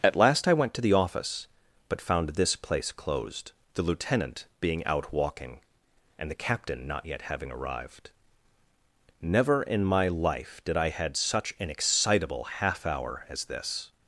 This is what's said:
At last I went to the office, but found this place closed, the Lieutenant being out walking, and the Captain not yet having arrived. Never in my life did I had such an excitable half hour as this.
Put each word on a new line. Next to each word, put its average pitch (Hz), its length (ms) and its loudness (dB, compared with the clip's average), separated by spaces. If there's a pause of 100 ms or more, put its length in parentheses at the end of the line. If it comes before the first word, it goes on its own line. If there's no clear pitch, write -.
At 98 120 6
last 120 320 6
I 180 60 6
went 143 200 2
to - 80 -4
the 107 120 6
office, - 540 2 (400)
but - 140 -4
found 85 280 2
this 85 260 2
place - 360 -4
closed, - 600 -6 (240)
the 95 80 0
Lieutenant 85 640 -2 (140)
being 82 260 0
out 73 280 -2
walking, 73 460 -4 (580)
and 78 140 -6
the 73 60 -8
Captain 67 500 -4
not 71 200 -6
yet 76 180 -8
having 69 280 -8
arrived. 62 600 -8 (1120)
Never 127 400 4
in 104 220 0
my 95 240 4
life 82 560 -2
did 82 120 -2
I 80 140 2
had 78 260 -4
such - 440 -2
an 90 100 -4
excitable 76 720 0
half - 420 -2
hour 62 440 -4
as - 160 -8
this. - 460 -8 (160)